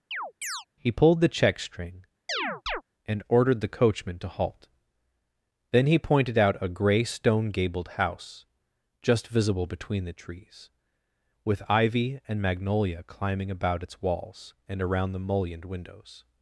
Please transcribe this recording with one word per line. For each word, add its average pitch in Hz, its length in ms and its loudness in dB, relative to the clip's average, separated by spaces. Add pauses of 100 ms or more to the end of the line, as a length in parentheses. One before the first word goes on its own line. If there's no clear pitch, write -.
(800)
He 117 140 -2
pulled 160 300 4
the 165 60 4
check - 300 2
string, 90 480 -12 (1000)
and 104 220 -4
ordered 120 340 4
the 101 120 -6
coachman 98 460 0
to 101 80 -8
halt. - 400 -4 (1040)
Then 127 160 6
he 160 100 4
pointed 127 400 2
out 101 240 4
a 95 60 -2
grey 101 360 2
stone 110 460 2
gabled 90 380 -2
house, - 580 -6 (560)
just 117 260 0
visible 101 380 0
between 92 380 -6
the 85 80 -8
trees, - 580 -18 (760)
with 104 240 -2
ivy 120 600 2
and 107 120 -2
magnolia 95 640 -2
climbing 98 480 -6
about 87 320 -2
its - 180 -16
walls 90 540 -6 (140)
and 98 120 -6
around 95 320 0
the 95 80 -6
mullioned 95 440 -4
windows. 90 600 -14 (180)